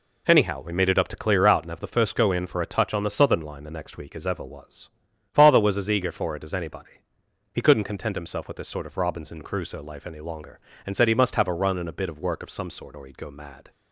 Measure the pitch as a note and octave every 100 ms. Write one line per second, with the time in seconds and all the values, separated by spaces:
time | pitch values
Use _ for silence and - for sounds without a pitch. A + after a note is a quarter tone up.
0 | _ _ - E3 F#2 C#2 E2 F2 F#2 F#2+
1 | F2+ - A2 G2 G2+ E2+ E2 E2 G2+ A#2+
2 | A2 - G#2+ F2+ F2+ F2+ - - G#2 G#2
3 | G#2 - C#3 G2+ D2+ D2 D2 D#2+ - -
4 | C#2+ D#2+ F#2 F2 C2 C#2+ - - - _
5 | _ _ _ - D3+ B2+ G#2 G2 F#2+ G#2
6 | F2 - F2 D2+ D#2+ F#2+ D#2+ - - _
7 | _ _ _ _ _ - A#2 B2 G2+ G2+
8 | A2+ F2+ E2+ E2+ - F#2+ F2 F#2+ D#2 -
9 | F2+ D#2+ D#2 E2 - G2 E2 E2+ D2 D2+
10 | F2+ D#2 D#2+ D#2+ D2 - _ - - G2
11 | A2+ A2+ B2+ - F#2+ F2 F#2+ F#2 E2+ E2
12 | F#2 D2+ F2 E2 - - F#2 - C#2+ C#2+
13 | C2+ C#2 D2+ C#2+ D2 C#2 - _ _